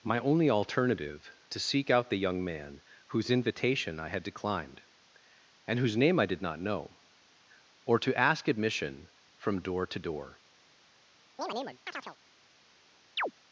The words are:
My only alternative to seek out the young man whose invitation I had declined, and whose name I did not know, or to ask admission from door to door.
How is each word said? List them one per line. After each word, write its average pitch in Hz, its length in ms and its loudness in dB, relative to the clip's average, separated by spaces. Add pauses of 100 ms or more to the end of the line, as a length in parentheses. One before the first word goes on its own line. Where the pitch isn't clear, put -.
My 113 160 2
only 147 300 4
alternative 101 800 0 (160)
to - 120 -10
seek 139 300 -2
out 123 220 4
the 101 80 2
young 92 260 0
man 73 380 -8 (260)
whose 113 220 0
invitation 120 680 0
I 80 100 -8
had 90 140 -4
declined, 90 600 -4 (840)
and 117 120 0
whose 113 180 2
name 156 220 6
I 104 80 4
did 87 160 -4
not 80 160 -4
know, 92 380 -4 (880)
or 117 140 6
to 127 140 0
ask 143 320 4
admission 95 600 -2 (280)
from 98 240 -2
door 92 260 -2
to - 120 -8
door. 76 420 -8 (3000)